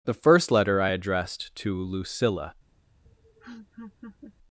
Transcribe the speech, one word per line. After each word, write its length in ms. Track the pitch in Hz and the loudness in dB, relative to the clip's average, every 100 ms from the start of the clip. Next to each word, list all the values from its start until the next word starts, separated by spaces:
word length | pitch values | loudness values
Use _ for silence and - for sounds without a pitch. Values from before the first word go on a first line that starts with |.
The 100 | - | -6
first 340 | 117 156 170 - | 2 6 6 6
letter 320 | 113 98 98 | 2 4 2
I 80 | 95 | 2
addressed 640 | 95 95 92 90 - - - | 0 -2 -2 -2 -10 -16 -8
to 220 | 104 92 | -6 -4
Lucilla. 760 | 92 95 90 - 120 90 73 - _ _ _ _ _ _ _ _ - 233 214 - 226 _ 226 - - _ _ | -4 -6 -8 -2 -2 -2 -8 -14 _ _ _ _ _ _ _ _ -20 -20 -18 -20 -20 _ -20 -20 -20 _ _